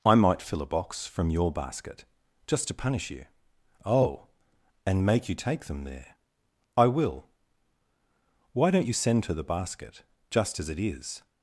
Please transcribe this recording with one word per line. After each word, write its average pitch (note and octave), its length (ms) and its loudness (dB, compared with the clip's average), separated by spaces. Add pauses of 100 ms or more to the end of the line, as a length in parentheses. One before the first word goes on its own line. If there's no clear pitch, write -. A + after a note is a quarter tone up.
I A2 120 8
might F#2+ 260 6
fill D#2 220 -6
a C#2 80 -8
box - 340 -4
from E2+ 240 -2
your E2 220 2
basket, - 540 -10 (420)
just - 200 -2
to - 60 -8
punish B2+ 380 -4
you. B1+ 140 -14 (600)
Oh! G#2 420 0 (560)
and F#2+ 220 2
make A2+ 240 2
you F2 60 -2
take - 300 -6
them C#2+ 180 -8
there! C2 320 -14 (600)
I A#2+ 120 6
will."" B2 400 -2 (1300)
Why D3+ 180 4
don't F3+ 160 2
you A#2 80 -2
send A#2 320 2
her - 80 -4
the D2+ 100 -4
basket E2+ 600 -8 (260)
just - 280 -2
as D#2 120 -8
it D#2 100 -6
is F2 420 -8 (220)